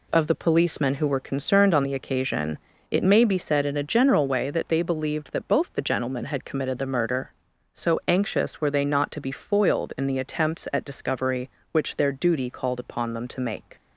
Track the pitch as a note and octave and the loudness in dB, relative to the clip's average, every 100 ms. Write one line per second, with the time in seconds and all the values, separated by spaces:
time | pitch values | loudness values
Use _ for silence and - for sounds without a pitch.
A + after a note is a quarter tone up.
0 | _ E3 D3+ - - D#3+ E3+ - C#3 C#3 | _ 0 2 0 2 4 2 0 -2 0
1 | D3+ C3+ - C#3 - G3+ G3+ D#3+ C#3 C3+ | 0 -2 -2 -2 2 4 4 4 0 -4
2 | - C3 C3 C3+ D#3 D#3 _ _ _ - | -2 -2 -2 -2 -4 -6 _ _ _ 0
3 | F#3 G#3 A#3 F#3+ - D3 C#3+ C#3+ D3 A3+ | 4 4 4 0 0 0 0 -2 0 2
4 | C4+ F#3+ C#3 C3 C3 D#3 - D#3+ E3+ D#3+ | 4 4 2 0 0 -4 0 0 0 -2
5 | D3+ D3+ - C3+ - A#3 F4 - - G#2+ | -2 -4 -4 -6 2 2 2 -4 -2 -2
6 | A#2+ B2+ B2+ C#3+ - C#3 C3 B2+ C3+ B2+ | -2 -4 -4 -6 -4 -4 -4 -2 -2 -2
7 | A2+ B2+ C3+ _ _ _ _ - - E3 | 0 -2 -6 _ _ _ _ -6 -2 0
8 | - F3+ G3+ - C#3+ - D3 C#3+ C#3+ C#3+ | 2 0 0 -2 -2 -2 -2 0 0 0
9 | C#3+ - C#3 - - G#3 G3 A2 D#2 - | 0 -4 -6 -8 -2 2 4 2 -2 -4
10 | C3+ C3+ C3 - D#3+ D#3+ - C#3 - - | -2 -2 -4 -2 -2 -2 -4 -4 -4 -8
11 | - C3 C3 B2+ B2+ _ _ D#3 - - | -4 -2 -2 -2 -6 _ _ 0 0 -2
12 | C#3+ C#3 F3+ D#3 B2+ - B2+ B2 - - | -2 2 0 0 -2 -4 -4 -4 -6 -4
13 | A#2 A#2 B2 - B2 G#2 _ - _ | -4 -4 -6 -4 -4 -6 _ -20 _